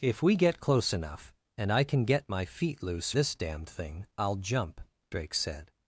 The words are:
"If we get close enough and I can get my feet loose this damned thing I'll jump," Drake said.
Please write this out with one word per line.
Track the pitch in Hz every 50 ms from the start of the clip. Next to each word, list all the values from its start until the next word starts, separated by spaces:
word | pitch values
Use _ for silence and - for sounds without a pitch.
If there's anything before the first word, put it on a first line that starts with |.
"If | 139 127 110 - 151
we | 180 220
get | 180 180 170 165 -
close | - - 139 123 - - -
enough | 87 78 76 76 - - - _ _ _ _ _
and | - 104 98
I | 107 123 143
can | 143 - 135 117
get | 110 135 147 -
my | - 98 92 92
feet | - - - 170 165 139 -
loose | - 92 87 85 - -
this | - 139 143 - -
damned | _ 87 80 78 78 80 -
thing | - - 85 76 78 87 98 _ _ -
I'll | 104 101 101
jump," | 98 92 92 120 131 131 - - - - _ _ _ _ _
Drake | - 87 78 - -
said. | - - 85 76 73 80 _ _ _ _